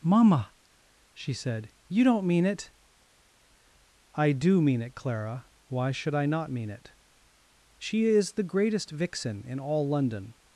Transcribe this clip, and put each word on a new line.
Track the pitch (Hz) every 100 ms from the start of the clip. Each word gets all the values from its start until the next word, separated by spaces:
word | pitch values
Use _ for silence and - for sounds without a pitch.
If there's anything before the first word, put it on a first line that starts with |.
"Mamma," | 160 214 226 156 101 _ _ _ _ _ _
she | - -
said, | 127 131 110 110 _ _
"you | 190
don't | 254 226
mean | 185 175
it!" | 180 202 - _ _ _ _ _ _ _ _ _ _ _ _ _ _
"I | - 151
do | 135 165 190
mean | 147 123
it, | 117
Clara. | - 135 110 107 123 - _ _
Why | 127 131
should | 131 156
I | 147
not | 143 160 156
mean | 127 107
it?" | 101 - _ _ _ _ _ _ _ _ _
"She | - 220
is | 220 214 190
the | -
greatest | 180 190 214 208 -
vixen | 151 175 - 123 101 120
in | 131
all | 139 151 143
London." | 147 131 110 104 - _